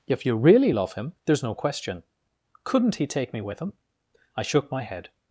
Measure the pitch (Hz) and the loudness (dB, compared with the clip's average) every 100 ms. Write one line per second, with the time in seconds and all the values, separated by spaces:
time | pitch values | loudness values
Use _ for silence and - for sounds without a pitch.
0 | - 131 131 113 139 226 269 113 92 - | -2 -2 0 4 6 8 6 0 -2 -6
1 | 131 _ - 147 117 104 147 - - 90 | -10 _ 0 0 0 -4 -6 -6 -10 -10
2 | _ _ _ _ _ _ - 262 233 - | _ _ _ _ _ _ -2 0 0 0
3 | 143 143 123 117 101 101 190 - _ _ | -4 -4 -6 -6 -8 -8 -10 -12 _ _
4 | _ _ _ - 110 147 143 131 110 90 | _ _ _ -8 0 0 0 -8 -8 -12
5 | - _ _ | -14 _ _